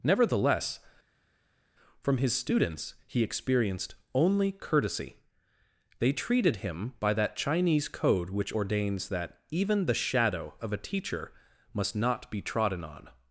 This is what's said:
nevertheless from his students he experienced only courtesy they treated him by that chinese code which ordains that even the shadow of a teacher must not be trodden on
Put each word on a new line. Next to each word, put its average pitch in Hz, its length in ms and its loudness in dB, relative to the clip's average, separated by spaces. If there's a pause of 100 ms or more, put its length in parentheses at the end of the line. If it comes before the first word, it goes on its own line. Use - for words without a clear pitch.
nevertheless 135 760 2 (1200)
from 135 200 2
his 123 180 0
students 117 580 0 (120)
he 120 160 0
experienced 110 720 0 (180)
only 196 380 4
courtesy 127 680 -2 (800)
they 131 140 4
treated 190 440 0
him 95 420 -6
by 107 140 2
that 107 240 0
chinese 160 500 2
code 92 420 2
which 98 240 -2
ordains 101 600 0
that 87 300 -4 (100)
even 196 340 0
the 135 100 2
shadow 92 680 0
of 104 100 -4
a 104 120 -4
teacher - 500 -6 (400)
must 101 200 -2
not 117 360 -2
be 104 100 -4
trodden 98 460 -2
on 76 240 -16 (200)